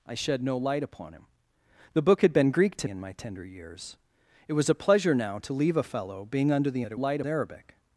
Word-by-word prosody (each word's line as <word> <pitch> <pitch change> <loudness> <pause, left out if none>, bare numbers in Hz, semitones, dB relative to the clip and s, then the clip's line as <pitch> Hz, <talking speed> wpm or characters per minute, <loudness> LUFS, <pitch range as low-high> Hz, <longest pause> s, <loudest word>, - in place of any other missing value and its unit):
I - - -12
shed 130 +2 -2
no 130 -1 -2
light 140 +3 -2
upon 90 - -13
him. 80 - -24 0.7
The 160 - +2
book 190 +3 +5
had 195 - +6
been 140 -4 +5
Greek 180 +5 +3
to - - -4
in 95 -2 -11
my 95 0 -11
tender 95 -2 -13
years; 90 -2 -15 0.5
it 155 - -4
was 150 0 +1
a - - +6
pleasure 200 -4 +3
now 105 -5 -2
to 140 - -10
leave 150 +5 0
a 155 - +2
fellow 95 -2 -9
being 140 +6 0
under 140 0 +1
the 130 -2 -4
that 115 -3 -7
it 110 - -10
light 140 +3 -2
Arabic. 155 +1 -6
135 Hz, 240 wpm, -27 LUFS, 100-150 Hz, 0.7 s, had